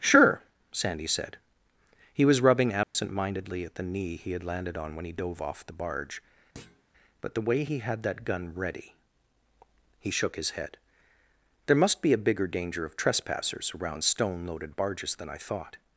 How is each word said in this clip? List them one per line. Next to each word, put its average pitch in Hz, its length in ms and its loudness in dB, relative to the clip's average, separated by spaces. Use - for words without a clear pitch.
"Sure," - 380 8
Sandy 80 340 -4
said. - 320 -2
He 143 140 4
was 139 160 6
rubbing 123 320 6
absent 101 380 -2
mindedly 95 520 -4
at 85 120 -10
the 92 100 -4
knee 90 300 -4
he 92 160 -8
had 87 120 -4
landed 87 320 -6
on 78 200 -6
when 82 100 -8
he 85 60 -8
dove 87 320 -6
off 73 200 -6
the 82 140 -16
barge. 71 460 -6
"But - 100 -6
the 113 80 -2
way 120 240 0
he 147 160 -4
had 110 240 -4
that 104 220 -4
gun 90 280 -4
ready," 90 440 -6
He 101 100 -4
shook - 240 -2
his - 160 -4
head. - 280 -10
"There 143 100 6
must 190 240 4
be 165 100 4
a 107 160 4
bigger 101 220 2
danger 87 360 -4
of 76 120 -10
trespassers - 760 -2
around 82 300 -6
stone 90 420 0
loaded 80 300 -8
barges 98 400 -4
than 82 140 -12
I 73 80 -10
thought." - 400 -8